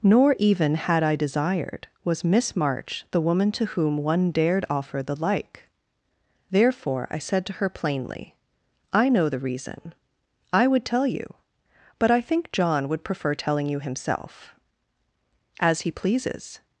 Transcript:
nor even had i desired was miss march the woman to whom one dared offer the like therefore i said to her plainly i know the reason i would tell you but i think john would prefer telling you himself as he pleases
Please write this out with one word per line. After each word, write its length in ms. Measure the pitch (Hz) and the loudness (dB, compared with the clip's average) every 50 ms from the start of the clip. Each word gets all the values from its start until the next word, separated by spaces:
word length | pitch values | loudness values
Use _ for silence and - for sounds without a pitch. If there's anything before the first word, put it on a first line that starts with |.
| - | 6
nor 320 | 196 208 247 269 294 269 - | 6 6 8 6 6 4 4
even 360 | 202 208 202 175 165 143 151 | 4 2 4 4 2 2 2
had 280 | 160 - - 170 160 156 | 0 0 0 2 2 2
i 120 | 156 151 | 2 0
desired 720 | 143 151 143 - 147 147 170 190 180 135 - - - - _ _ _ _ | 0 -2 -2 -2 -2 -2 0 -2 -2 -4 -6 -8 -12 -14 _ _ _ _
was 200 | 175 165 - - | -4 -2 0 0
miss 320 | 170 185 233 - - - | 2 2 2 2 0 -4
march 500 | 180 156 143 131 113 - - - - - _ | -2 0 0 -2 -4 -6 -10 -12 -12 -10 _
the 100 | - 175 | -2 0
woman 300 | 156 165 170 185 196 208 | 2 2 2 2 2 0
to 140 | 208 - 226 | 0 -2 -4
whom 320 | 208 - 180 156 151 147 | -4 -2 -2 0 0 0
one 340 | 147 147 151 160 180 185 175 | -2 0 0 0 2 0 0
dared 340 | 156 165 160 165 180 190 - | 2 2 2 2 0 -2 -2
offer 360 | - 147 143 135 - - 139 135 | -2 -4 -4 -4 -6 -8 -6 -4
the 120 | 151 147 | -6 -6
like 520 | 151 160 185 208 160 - _ - - _ _ _ _ _ _ _ _ _ _ _ _ _ _ _ _ _ _ | -4 -2 -2 -2 -2 -4 _ -20 -20 _ _ _ _ _ _ _ _ _ _ _ _ _ _ _ _ _ _
therefore 580 | 185 190 226 254 254 - - 147 131 131 123 - | 2 4 4 4 2 -2 -4 -4 -4 -4 -4 -6
i 80 | - 156 | -6 -8
said 260 | - - 202 190 185 | -4 -2 -4 -2 -2
to 60 | - 185 | -6 -6
her 160 | - 202 190 | -4 -4 -4
plainly 640 | _ - - 151 143 135 127 - - - - - _ _ _ _ _ _ _ _ _ _ _ _ | _ -4 -4 -4 -4 -4 -6 -8 -10 -12 -14 -16 _ _ _ _ _ _ _ _ _ _ _ _
i 180 | - 202 240 269 | 0 2 4 4
know 200 | 254 202 160 151 | 4 4 2 2
the 80 | 139 | 0
reason 560 | 127 139 131 127 131 - - - - _ 170 - _ _ _ _ _ _ _ _ _ _ _ | -4 -4 -4 -6 -6 -8 -12 -14 -12 _ -18 -20 _ _ _ _ _ _ _ _ _ _ _
i 140 | - 190 240 | 2 2 4
would 200 | 269 269 254 254 | 4 2 2 0
tell 200 | - 240 247 277 | 0 -2 0 0
you 300 | 269 165 - - - - _ _ _ _ _ _ _ _ _ _ _ _ _ | 0 -2 -4 -8 -10 -14 _ _ _ _ _ _ _ _ _ _ _ _ _
but 100 | 233 226 | 2 4
i 100 | 240 240 | 4 2
think 320 | 240 - 330 330 330 - | 2 0 0 0 0 -2
john 360 | - - 180 170 156 143 139 | 0 0 2 2 2 0 0
would 160 | 139 156 156 _ | -2 -4 -4 _
prefer 320 | - 190 - - 151 147 | -8 -8 -2 0 -2 -2
telling 340 | - - 151 147 147 143 143 | 0 0 0 0 0 0 -2
you 100 | 143 143 | -4 -4
himself 760 | 139 147 131 - - - - - - - - - - - _ _ _ _ _ _ _ _ _ _ _ _ _ _ _ _ _ _ _ _ _ - | -4 -6 -8 -6 -4 -4 -4 -4 -4 -12 -18 -20 -20 -20 _ _ _ _ _ _ _ _ _ _ _ _ _ _ _ _ _ _ _ _ _ 0
as 220 | 175 170 160 - | 0 0 0 0
he 100 | - 170 | -2 -6
pleases 680 | - - - 190 226 254 - - - - - - - - _ _ _ _ | -6 -2 -2 0 0 0 -2 -4 -8 -8 -12 -18 -20 -20 _ _ _ _